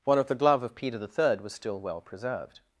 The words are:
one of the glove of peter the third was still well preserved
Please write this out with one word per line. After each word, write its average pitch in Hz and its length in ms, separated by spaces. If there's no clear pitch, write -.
one 139 140
of 135 100
the 139 80
glove 139 280
of 117 100
peter 123 240
the 104 100
third 123 340
was 101 120
still 101 260
well 87 220
preserved 101 600